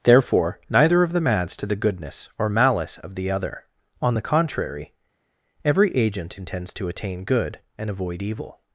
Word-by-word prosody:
Therefore 125 +2 +6
neither 175 +3 +6
of 170 - 0
them 175 -4 +1
adds 95 -6 +1
to - - -5
the 105 0 -1
goodness 95 -8 -3
or 110 - 0
malice 120 +4 +3
of 95 - -14
the 95 0 -3
other. 95 0 -4 0.4
On 120 -1 +2
the 110 - -1
contrary, 155 +2 -1 0.7
Every 190 +5 +4
agent 100 -7 -1
intends 90 -1 -7
to 95 - -5
attain 95 +1 -6
good - - 0 0.2
and 110 0 -6
avoid 95 -2 -5
evil. 105 +2 -7
105 Hz, 170 wpm, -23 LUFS, 95-130 Hz, 0.7 s, Therefore